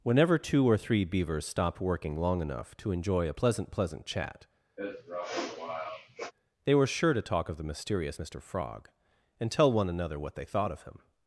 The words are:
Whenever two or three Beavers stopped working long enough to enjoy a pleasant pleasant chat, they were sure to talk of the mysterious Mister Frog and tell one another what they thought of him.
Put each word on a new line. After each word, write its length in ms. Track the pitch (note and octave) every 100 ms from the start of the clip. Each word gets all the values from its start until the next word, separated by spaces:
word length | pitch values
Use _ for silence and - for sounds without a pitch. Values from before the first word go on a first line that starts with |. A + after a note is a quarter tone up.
Whenever 360 | B2 B2 E3 E3
two 280 | - C#3+ B2+
or 120 | G#2+
three 260 | - A2
Beavers 420 | F2 F#2+ E2 D#2 -
stopped 360 | - F2 -
working 340 | F#2 F2 D#2+ D2+
long 260 | F2 F2+
enough 340 | D2+ B1 - -
to 140 | G#2+
enjoy 360 | F2 F#2 F2+ E2
a 60 |
pleasant 400 | D2 B2 A2 F#2
pleasant 340 | - F2 D#2 -
chat, 400 | - D2 - - _ _ - G2 - E2+ F2 F2+ F2+ - - - D#2+ - - - - - _ _ _ -
they 80 |
were 120 | C#3+ C3+
sure 280 | - E3
to 80 | A#2+
talk 260 | - F2 D#2+
of 80 | D#2
the 80 |
mysterious 560 | D#2 D2+ - G2+ D2 D2
Mister 240 | D#2 C#2
Frog 480 | - F#2+ B1+ G#1 - _ _ _ _ _
and 120 | A2+
tell 200 | - C#3+
one 160 | A2 F#2
another 320 | F2 E2+ D2
what 160 | C#2+
they 100 | -
thought 260 | C#2 G#2 G2+
of 120 | D2+
him. 200 | - - _ _